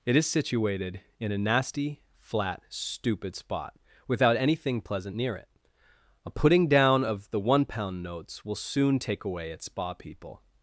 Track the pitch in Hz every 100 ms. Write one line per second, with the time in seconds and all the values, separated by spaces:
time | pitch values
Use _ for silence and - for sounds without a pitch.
0 | - 131 160 160 - 120 107 95 92 95
1 | _ _ 110 101 104 120 139 - 147 143
2 | _ _ - 107 95 90 _ - - -
3 | 117 101 95 - - 90 71 _ _ _
4 | - 117 123 117 131 160 143 120 - 98
5 | 95 104 127 98 - _ _ _ _ _
6 | _ _ - - 151 180 165 139 135 135
7 | 123 101 - 107 104 143 139 113 98 92
8 | 87 85 - - 104 104 - 139 139 135
9 | - 101 101 87 82 80 - - 90 87
10 | 78 - 82 - _ _